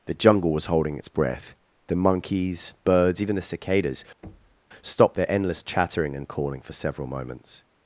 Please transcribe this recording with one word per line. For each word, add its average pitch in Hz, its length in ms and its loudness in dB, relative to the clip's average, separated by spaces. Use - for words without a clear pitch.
The 80 80 -6
jungle 95 380 6
was 78 140 0
holding 76 320 0
its - 120 -10
breath. 65 440 -2
The 90 80 -2
monkeys, 92 760 0
birds, 90 380 4
even 104 140 -2
the 95 60 -4
cicadas, 85 640 -2
stopped - 340 4
their 90 160 0
endless 92 340 0
chattering 82 520 -2
and 69 120 -8
calling 69 340 -4
for - 120 -14
several 69 340 -4
moments. 64 580 -10